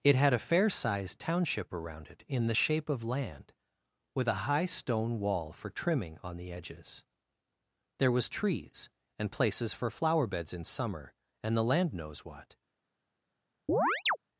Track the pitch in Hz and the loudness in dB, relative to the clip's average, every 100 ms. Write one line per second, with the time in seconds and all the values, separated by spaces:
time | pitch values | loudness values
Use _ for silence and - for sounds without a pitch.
0 | 143 127 143 123 - 170 208 - 117 101 | 6 6 6 4 2 2 4 2 0 0
1 | 95 - - 175 180 - - 87 82 78 | -2 -6 -2 0 0 -2 -4 -6 -6 -8
2 | 78 - - 131 117 113 - 156 151 131 | -12 -18 -4 0 2 2 2 0 0 -2
3 | 113 135 110 73 - _ _ _ _ _ | -2 -2 -4 -10 -16 _ _ _ _ _
4 | _ - 113 98 104 143 180 - - 113 | _ 0 0 0 0 0 0 -4 0 0
5 | 113 113 101 92 78 - 101 - 175 151 | 0 0 0 0 -2 -8 -8 -2 0 2
6 | 85 80 90 87 90 87 85 - - - | 0 -6 -8 -8 -6 -8 -8 -12 -14 -16
7 | _ _ _ _ _ _ _ _ _ _ | _ _ _ _ _ _ _ _ _ _
8 | 131 123 - - 208 123 76 - - _ | 4 4 0 0 0 0 -4 -14 -16 _
9 | _ - 104 - 120 - 113 - 117 - | _ -6 -6 2 2 2 -4 -2 -4 0
10 | 160 160 117 90 82 87 85 - 117 82 | 0 2 2 -2 -4 -6 -6 -4 -2 -4
11 | 71 _ _ _ 113 113 113 151 180 92 | -10 _ _ _ 0 2 4 2 2 -2
12 | 78 76 - 73 - - _ _ _ _ | -6 -10 -14 -16 -18 -20 _ _ _ _
13 | _ _ _ _ _ _ - 415 784 - | _ _ _ _ _ _ -2 2 2 2
14 | - - _ | 0 -2 _